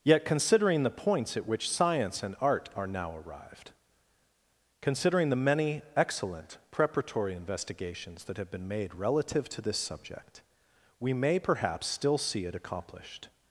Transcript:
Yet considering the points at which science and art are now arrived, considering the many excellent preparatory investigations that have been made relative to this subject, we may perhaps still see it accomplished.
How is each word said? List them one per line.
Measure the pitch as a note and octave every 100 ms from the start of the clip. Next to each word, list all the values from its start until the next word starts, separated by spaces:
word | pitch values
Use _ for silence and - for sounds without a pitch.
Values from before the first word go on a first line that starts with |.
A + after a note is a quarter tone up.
Yet | D3 D#3
considering | D3+ D3+ - A3 G#3 D#3+
the | B2+
points | - G#3 F#3 A#2 A#2
at | G2
which | A2 -
science | - F3 D#3+ G2 -
and | G2+ F#2+
art | C#3 B2 -
are | G#2 G2
now | F#2+ E2+
arrived, | E2 D#2 D2 - - - _ _ _ _ _ _ _ _ _ _ _
considering | - C3+ F3 F3+ D#3
the |
many | B2+ C3 D3 D3+ D3+ -
excellent | - E3 - G2 E2 - - _
preparatory | - D3+ - - A#2 G2+
investigations | F2+ F2 F#2+ - F#2+ F2+ F2 - E2+
that | - G2
have | F#2
been | F#2 F#2
made | G#2+ F#2+
relative | F2 G#2 D3+ C#3+ D3+ B2+
to | -
this | A2 G2+
subject, | - - - - - - _ _ _ _ _ _
we | B2+
may | B2+ C#3 F3+
perhaps | F3+ E3 F#2+ E2
still | - - C#3+ D3
see | - G#2+
it | F2
accomplished. | F2 - F2+ - F2+ - - - _ _